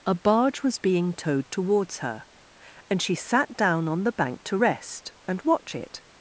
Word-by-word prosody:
A 190 - +2
barge 225 +10 +3
was 260 -4 +1
being 180 -2 +1
towed 145 -5 -2
towards 195 0 0
her, 120 -6 -6 0.7
and 195 -3 +1
she 185 - +1
sat 245 - +1
down 170 -8 +2
on 160 +4 -1
the 240 - +2
bank 125 - -3
to 195 - -1
rest 220 +3 0
and 185 -1 -4
watch 330 +1 +1
it. - - -10
190 Hz, 185 wpm, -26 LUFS, 170-225 Hz, 0.7 s, barge